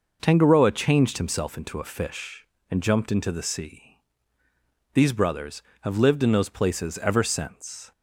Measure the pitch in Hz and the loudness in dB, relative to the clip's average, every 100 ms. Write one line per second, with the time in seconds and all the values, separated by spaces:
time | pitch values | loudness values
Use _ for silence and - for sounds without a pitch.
0 | _ _ - 165 156 156 117 - - 147 | _ _ 2 4 6 6 4 2 2 2
1 | 127 - 87 - 76 - - 78 76 - | 2 0 -6 -4 -6 -10 -10 -10 -10 -8
2 | 82 - - - _ _ _ 92 104 107 | -8 -8 -16 -20 _ _ _ -4 0 0
3 | 110 101 95 85 - - 78 - _ _ | 0 -2 -2 -6 -8 -8 -12 -16 _ _
4 | _ _ _ _ _ _ _ _ _ 135 | _ _ _ _ _ _ _ _ _ 2
5 | 143 107 90 73 73 - _ _ 104 101 | 2 2 -2 -2 -10 -16 _ _ -6 2
6 | 131 147 123 107 95 - 95 - 85 - | 4 4 2 2 0 0 -2 -2 -8 -4
7 | 104 110 110 - 73 - - - - _ | 0 0 0 -6 -8 -12 -20 -18 -20 _